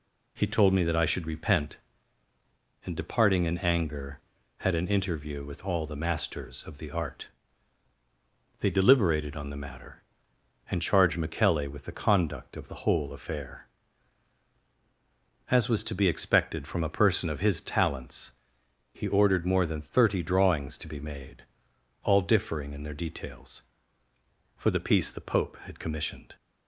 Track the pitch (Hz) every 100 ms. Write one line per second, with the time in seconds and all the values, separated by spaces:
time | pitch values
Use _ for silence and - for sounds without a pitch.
0 | _ _ _ - 101 - 98 95 82 82
1 | 82 - 80 78 - 90 73 - _ _
2 | _ _ _ _ _ _ _ _ - 80
3 | 82 - 107 92 85 85 90 85 80 71
4 | 69 69 _ _ _ _ 98 85 87 101
5 | - 78 73 73 71 71 95 87 78 73
6 | 85 80 - 76 62 - - 73 76 82
7 | 73 - - _ _ _ _ _ _ _
8 | _ _ _ _ _ _ 101 92 98 135
9 | 92 78 73 73 71 71 69 67 - -
10 | _ _ _ _ _ _ - 92 - 98
11 | 90 85 78 - 104 80 73 69 - -
12 | - 101 80 71 - - 76 82 - 85
13 | 71 69 - 76 65 - - _ _ _
14 | _ _ _ _ _ _ _ _ _ _
15 | _ _ _ _ - 127 110 110 - 90
16 | 95 82 - 95 - 78 71 87 80 -
17 | 104 - 82 73 104 92 - 113 90 67
18 | 65 - - _ _ _ _ _ _ -
19 | 101 98 104 92 87 92 85 78 - -
20 | 110 95 82 92 95 78 69 - 82 76
21 | 76 71 65 65 - _ _ _ _ _
22 | - 101 92 107 - 78 71 71 76 76
23 | 82 - 73 - - - _ _ _ _
24 | _ _ _ _ _ _ 107 90 - 101
25 | - - - 104 73 - - 82 80 78
26 | - 69 60 - _ _